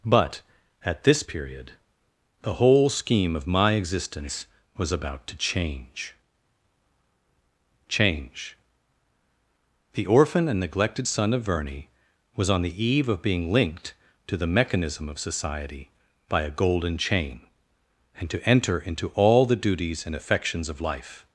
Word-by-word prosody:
But, -, -, +3 dB, 0.4 s
at -, -, -4 dB
this -, -, +6 dB
period, 65 Hz, -1 st, -11 dB, 0.7 s
the -, -, -4 dB
whole 135 Hz, +3 st, +7 dB
scheme 95 Hz, -, 0 dB
of 75 Hz, -, -8 dB
my 95 Hz, +4 st, +4 dB
existence 90 Hz, -7 st, -4 dB, 0.3 s
was -, -, -3 dB
about -, -, -6 dB
to -, -, -11 dB
change 70 Hz, -8 st, -4 dB, 1.7 s
change. 80 Hz, -, 0 dB, 1.4 s
The 105 Hz, -, -3 dB
orphan 155 Hz, -, +5 dB
and 100 Hz, -10 st, -1 dB
neglected 105 Hz, +7 st, -1 dB
son 110 Hz, -2 st, +1 dB
of 125 Hz, -1 st, 0 dB
Verney, 75 Hz, -, -5 dB, 0.5 s
was -, -, -1 dB
on 95 Hz, -3 st, +3 dB
the 90 Hz, +5 st, -4 dB
eve 135 Hz, +3 st, +2 dB
of 110 Hz, -5 st, -1 dB
being 85 Hz, -5 st, -2 dB
linked 85 Hz, -1 st, 0 dB, 0.3 s
to -, -, -4 dB
the 85 Hz, -, -3 dB
mechanism 85 Hz, -, 0 dB
of 75 Hz, -, -10 dB
society 70 Hz, -2 st, -6 dB, 0.4 s
by -, -, +1 dB
a 75 Hz, -, -5 dB
golden 85 Hz, 0 st, 0 dB
chain, 75 Hz, -10 st, -1 dB, 0.8 s
and -, -, -7 dB
to -, -, -6 dB
enter 115 Hz, -8 st, +4 dB
into 85 Hz, +3 st, -6 dB
all 115 Hz, +6 st, +6 dB
the 125 Hz, -, +3 dB
duties 90 Hz, -8 st, -2 dB
and 80 Hz, -2 st, -7 dB
affections 80 Hz, +2 st, -2 dB
of 80 Hz, -1 st, -10 dB
life. 80 Hz, -5 st, -7 dB
90 Hz, 140 wpm, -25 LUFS, 75-110 Hz, 1.7 s, whole